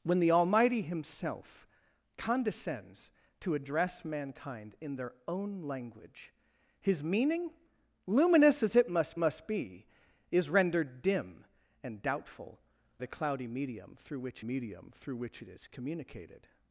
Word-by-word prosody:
When 175 +2 +3
the 170 -1 +6
Almighty 215 +8 +6
himself 160 -4 -7 0.5
condescends 235 -1 -3 0.3
to 175 -6 -1
address 150 +6 -1
mankind 135 -8 -8
in 145 -3 -6
their 125 -2 -7
own 195 +1 -5
language, 125 -6 -10 0.5
his 185 -6 +1
meaning, 295 - +1 0.6
luminous 295 - +7
as 220 +1 +2
it 245 -4 +7
must 165 -1 0
must 165 +5 0
be, 185 - -5 0.4
is 175 -4 +3
rendered 170 -9 +3
dim 185 - -1 0.4
and 110 -5 -10
doubtful - - -5 0.4
the 125 - -7
cloudy 135 -2 -3
medium 125 -1 -7
through 140 -4 -9
which 125 -3 -9
medium 120 -1 -7
through 135 -4 -8
which 120 -2 -9
it - - -14
is - - -15
communicated. 145 +3 -10
160 Hz, 130 wpm, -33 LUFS, 130-195 Hz, 0.6 s, luminous